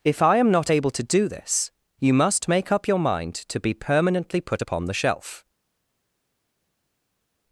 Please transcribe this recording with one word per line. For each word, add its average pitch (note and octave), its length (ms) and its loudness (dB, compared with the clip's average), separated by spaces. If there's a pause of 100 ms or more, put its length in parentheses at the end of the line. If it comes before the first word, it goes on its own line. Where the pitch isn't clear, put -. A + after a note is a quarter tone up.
If D3 200 0
I E3+ 140 4
am A#3+ 120 4
not E3+ 220 2
able C#3+ 220 2
to - 120 -6
do F#3 240 2
this, - 440 -6 (280)
you C3 140 4
must D3+ 340 2
make F3+ 240 0
up G3+ 160 0
your G3 120 2
mind F2 360 -2 (140)
to A2+ 100 -6
be A2 140 0
permanently F3 680 0
put - 240 -6
upon F2 280 -4
the F#2 60 -4
shelf." - 520 -4 (2000)